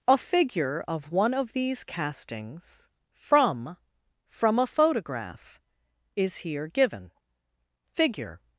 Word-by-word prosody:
A 265 +1 +8
figure 195 - 0
of 160 -1 -6
one 205 +7 +3
of 260 -3 -3
these 260 0 -3
castings 145 -2 -8 0.2
from 180 - +2 0.5
from 225 +1 +2
a 255 - +3
photograph 165 - -1 0.6
is 190 -2 0
here 155 -3 -6
given 155 - 0 0.8
(Figure. - - -1
180 Hz, 105 wpm, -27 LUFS, -, 0.8 s, A